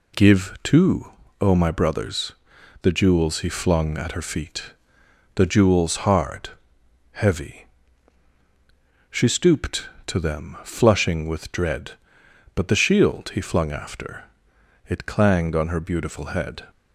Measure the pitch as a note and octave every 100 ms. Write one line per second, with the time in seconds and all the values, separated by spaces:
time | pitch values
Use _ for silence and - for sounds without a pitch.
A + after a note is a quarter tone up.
0 | _ - G2+ G2 F#2 - - D3+ F#3 -
1 | - - - _ G2 F2+ E2+ D#2 D#2+ D2+
2 | - - - - _ - - - F#2+ E2
3 | F#2+ F2 D#2+ - F2 - F#2 E2 D#2 D2+
4 | E2 F2+ - E2 D2+ - - _ _ _
5 | _ _ _ - F#2 A2 F#2+ F2+ E2 -
6 | - F#2+ D2 - - - _ _ _ _
7 | _ - G#2+ D#2 C#2 - _ _ _ _
8 | _ _ _ _ _ _ _ _ _ _
9 | _ - A#2+ - F3+ C3+ - - - -
10 | - F#2+ D#2+ D2+ E2 - - - A#2 G2
11 | - E2 D#2 D#2+ - - F2 B1+ - -
12 | _ _ _ _ _ - F2+ G#2 - G3+
13 | A2+ - - - - F#2 D#2+ D2 - -
14 | - - - _ _ _ _ _ - F2+
15 | - - G#2 F2+ E2 D#2+ D#2+ E2+ E2 E2+
16 | D#2 - D2 F#2 - - - _ _